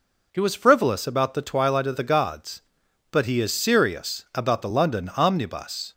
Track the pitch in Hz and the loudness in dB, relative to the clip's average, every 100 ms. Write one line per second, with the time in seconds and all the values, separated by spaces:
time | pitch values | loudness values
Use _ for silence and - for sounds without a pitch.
0 | _ _ _ - 196 - 240 277 156 98 | _ _ _ -2 -2 2 6 6 4 0
1 | - 127 131 147 139 135 135 135 135 127 | -2 0 0 -2 -4 0 2 0 -2 -4
2 | 120 151 107 76 - - _ _ _ _ | 0 0 0 -6 -14 -18 _ _ _ _
3 | _ 151 123 123 107 - - 233 123 80 | _ 0 2 0 0 -2 2 4 2 -2
4 | - - _ - 123 117 101 117 165 107 | -10 -12 _ -4 -2 -2 0 0 0 0
5 | 90 - 170 185 98 78 - - - | -6 0 2 2 -4 -8 -10 -12 -12